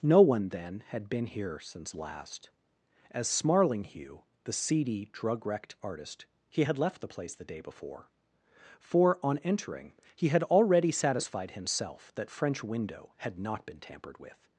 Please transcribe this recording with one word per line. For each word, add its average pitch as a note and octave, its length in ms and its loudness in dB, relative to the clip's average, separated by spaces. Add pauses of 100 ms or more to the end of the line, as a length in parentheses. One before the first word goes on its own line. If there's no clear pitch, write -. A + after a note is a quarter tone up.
No D#3+ 180 8
one, A#2 280 6
then, F2+ 380 -10
had G#2+ 220 -8
been A#2 180 -2
here F#2+ 320 -6
since - 340 -14
last, D2+ 560 -12 (600)
as A#2+ 160 -4
Smarlinghue, A2 960 2 (220)
the A2 80 -4
seedy, A#2+ 580 0
drug A2+ 340 -4
wrecked G#2 380 -6
artist, D#2+ 420 -10 (240)
he D#3 140 0
had C#3+ 160 0
left E3 240 -2
the - 60 -10
place - 260 -12
the F2+ 100 -16
day D#2+ 160 -12
before; C#2+ 480 -14 (720)
for, F3+ 420 4
on C#3+ 180 2
entering, E2 520 -4 (240)
he D#3+ 140 2
had E3 140 4
already F3 460 6
satisfied A#2+ 600 -2
himself - 640 -8
that G#2+ 160 -8
French C#3+ 340 -2
window G#2 540 -6
had F#2+ 200 -8
not G#2+ 280 -6
been D2+ 140 -14
tampered C#2+ 380 -16
with. - 300 -20 (100)